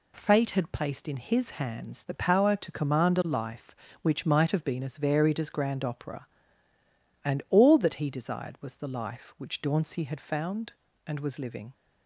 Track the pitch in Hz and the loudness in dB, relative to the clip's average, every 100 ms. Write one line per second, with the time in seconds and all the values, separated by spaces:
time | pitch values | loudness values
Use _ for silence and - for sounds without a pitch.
0 | _ - - 214 233 202 165 - 143 139 | _ -8 4 4 4 -2 -2 -4 -4 -4
1 | - 139 - 240 247 - 131 113 123 120 | -6 -8 -2 -2 -2 -6 -6 -6 -10 -12
2 | - 131 - 185 202 202 - - 143 151 | -10 -4 0 4 2 0 -4 -4 0 4
3 | 175 180 170 131 113 113 - _ - - | 4 2 0 -2 -4 -10 -18 _ -20 -4
4 | 165 147 160 151 165 185 143 127 131 - | -2 0 2 4 4 2 -2 -4 -6 -2
5 | 143 147 156 156 151 - 139 135 131 120 | 2 4 4 2 -2 -2 -2 -2 -4 -6
6 | - - - _ _ _ _ _ _ _ | -12 -12 -14 _ _ _ _ _ _ _
7 | _ _ 143 139 - 190 262 311 175 - | _ _ -2 -2 4 8 8 8 4 0
8 | 147 127 - 117 - - 127 - 143 127 | -4 -4 -8 -8 -8 -12 -14 -10 -8 -6
9 | 107 120 - _ 135 - 147 151 156 - | -6 -10 -18 _ -12 -6 0 0 0 -6
10 | 135 147 - 151 170 208 226 _ _ _ | -6 -8 -6 -6 -4 -6 -8 _ _ _
11 | - 147 143 131 127 117 110 _ _ _ | -10 -6 -6 -6 -8 -8 -14 _ _ _